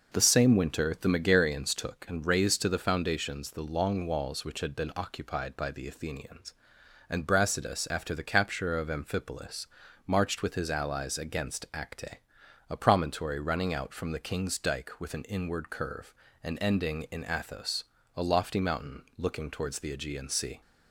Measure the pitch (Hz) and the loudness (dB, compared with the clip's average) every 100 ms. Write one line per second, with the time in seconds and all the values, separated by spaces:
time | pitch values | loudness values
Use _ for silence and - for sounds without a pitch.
0 | _ 95 - 123 123 107 82 - 78 80 | _ 4 6 8 10 8 6 2 0 2
1 | 92 87 82 92 80 71 69 - - - | 2 4 8 8 6 0 -2 -2 -4 -10
2 | - 85 78 90 101 - 101 90 - 92 | -8 -4 2 4 4 2 2 2 2 0
3 | 82 80 - 71 71 - 78 82 95 98 | 0 -2 -4 -6 -8 -8 -4 0 2 0
4 | 87 80 67 - 78 - 80 69 78 - | 0 -2 -2 -4 -8 -6 -6 -4 -6 -4
5 | - - - 73 67 - 73 71 67 - | -8 -10 -6 -6 -6 -4 -6 -4 -10 -8
6 | 80 67 - - - _ _ - - - | -8 -8 -12 -16 -18 _ _ -20 -20 -20
7 | - 87 78 95 101 - 64 - - 87 | -6 -4 4 4 4 0 -4 -6 -4 -4
8 | - 80 - 101 101 - 90 82 78 76 | -2 -6 2 2 2 -2 0 0 0 -4
9 | 73 95 - 65 - - - - - - | -2 -4 -4 -12 -10 -10 -12 -16 -20 -16
10 | - 95 98 - 98 - 80 76 73 69 | 2 4 4 2 -2 0 -2 0 0 -2
11 | 67 - 80 85 71 - - 80 69 - | -4 -6 -4 -4 -4 -6 -8 -10 -10 -10
12 | - - _ _ - - _ - - 98 | -12 -14 _ _ -20 -20 _ 2 6 6
13 | 76 - 80 71 73 82 92 73 67 - | 4 -2 -4 -2 -2 0 0 -2 -4 -6
14 | 85 78 - 90 95 - 87 76 - - | -4 -4 -4 -2 -2 -2 -2 -2 -6 -10
15 | 87 82 - 98 87 82 80 - 76 - | -8 -8 -6 -4 -2 -4 -6 -8 -6 -8
16 | - _ - _ 85 82 104 98 85 78 | -14 _ -20 _ -8 -2 2 2 2 -4
17 | - 85 78 80 - - - - - _ | -6 -8 -4 -4 -4 -8 -6 -6 -8 _
18 | _ - 87 87 - 101 90 73 69 65 | _ -4 2 2 4 0 0 0 -4 -12
19 | - - 90 - 76 - 76 - 76 69 | -16 -4 -4 -2 -8 -4 -6 -4 -6 -6
20 | 73 69 69 - 62 - _ _ _ | -6 -6 -4 -4 -4 -10 _ _ _